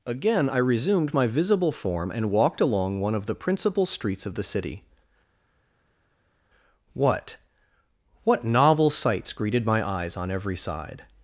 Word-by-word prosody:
Again 135 - +1
I 135 -1 -3
resumed 135 - +2
my 135 -4 +3
visible 170 - +2
form 90 - -4
and 110 -2 -3
walked 110 +3 +2
along 95 -2 +1
one 105 +2 -1
of 105 -2 -3
the 110 - -4
principal 190 0 0
streets 100 - -4
of - - -8
the - - -4
city. - - -5 2.1
What - - 0 0.9
What 120 - +3
novel 150 +6 +5
sights - - -1
greeted 110 +2 -1
my 110 -1 +1
eyes 90 -2 -4
on 90 +1 -5
every 95 -1 -4
side! - - -7
115 Hz, 145 wpm, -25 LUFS, 100-150 Hz, 2.1 s, novel